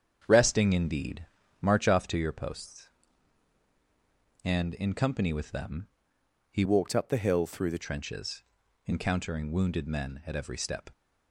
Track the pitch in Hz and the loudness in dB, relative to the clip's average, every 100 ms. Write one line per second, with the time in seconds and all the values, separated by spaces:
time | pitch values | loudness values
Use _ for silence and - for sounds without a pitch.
0 | _ _ - 110 120 - 104 90 82 73 | _ _ 6 8 8 4 4 4 2 -2
1 | - - - _ _ _ 101 104 - 92 | -4 -8 -14 _ _ _ 2 4 6 4
2 | - 85 80 - 73 78 - - - _ | 2 -2 -2 -4 -10 -10 -14 -18 -20 _
3 | _ _ _ _ _ _ _ _ _ _ | _ _ _ _ _ _ _ _ _ _
4 | _ _ _ _ 90 90 87 80 98 95 | _ _ _ _ -2 0 0 -2 -4 0
5 | 135 135 92 76 - - - 78 101 _ | -2 0 -2 -2 -4 -8 -6 -10 -10 _
6 | _ _ _ _ _ - 95 101 87 120 | _ _ _ _ _ -2 4 2 2 -2
7 | - 127 98 90 82 - 90 82 - 73 | -2 -2 2 2 0 -2 -4 -4 -6 -8
8 | - 50 - - _ _ _ _ - 87 | -6 -10 -10 -14 _ _ _ _ -6 -4
9 | - 90 87 80 76 85 92 82 76 76 | -2 -2 -2 -6 -2 0 0 0 -4 -4
10 | 67 67 78 71 78 62 - 62 - - | -4 -8 -8 -8 -6 -8 -6 -8 -10 -20
11 | _ _ _ | _ _ _